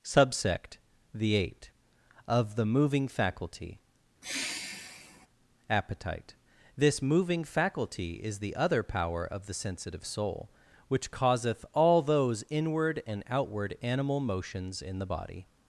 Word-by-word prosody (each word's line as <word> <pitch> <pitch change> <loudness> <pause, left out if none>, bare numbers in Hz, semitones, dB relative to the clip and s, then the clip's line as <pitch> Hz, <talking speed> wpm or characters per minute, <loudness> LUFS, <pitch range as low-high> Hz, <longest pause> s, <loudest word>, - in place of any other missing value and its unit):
SUBSECT. 135 -3 +3 0.3
The 110 -1 +2
eight., 95 -4 -1 0.6
Of 115 -3 +2
the 115 -2 +2
Moving 140 +4 +4
Faculty. - - -4 1.9
Appetite - - -3 0.4
This 145 0 +5
moving 170 +4 +3
faculty 105 - -2
is 110 -2 -5
the 100 -1 -6
other - - +3
power 85 0 -2
of 100 +1 -9
the 100 - -7
sensitive 95 -1 -7
soul, - - -4 0.4
which 130 -1 0
causeth 125 -3 +1
all 165 +2 +7
those 135 -7 +3
inward 160 +1 +1
and 105 -2 -6
outward 105 -6 -2
animal 135 +3 0
motions 95 -5 -4
in 95 0 -8
the 95 - -5
body. 90 0 -7
120 Hz, 120 wpm, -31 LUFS, 100-140 Hz, 1.9 s, all